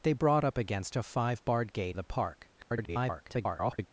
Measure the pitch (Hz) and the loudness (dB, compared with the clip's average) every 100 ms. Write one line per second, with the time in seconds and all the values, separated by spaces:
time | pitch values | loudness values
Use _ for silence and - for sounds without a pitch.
0 | 160 147 151 151 143 127 107 98 92 135 | 2 4 4 4 4 0 -2 -2 -2 -4
1 | - 127 120 120 - 117 113 - 90 90 | -2 0 0 0 0 0 0 -2 -4 -4
2 | 90 - 92 - - _ - 117 107 113 | -4 -2 -2 -4 -20 _ -4 -4 -2 -2
3 | 127 80 - 123 101 85 - - 95 | -2 -4 -4 -2 -2 0 -2 -2 -6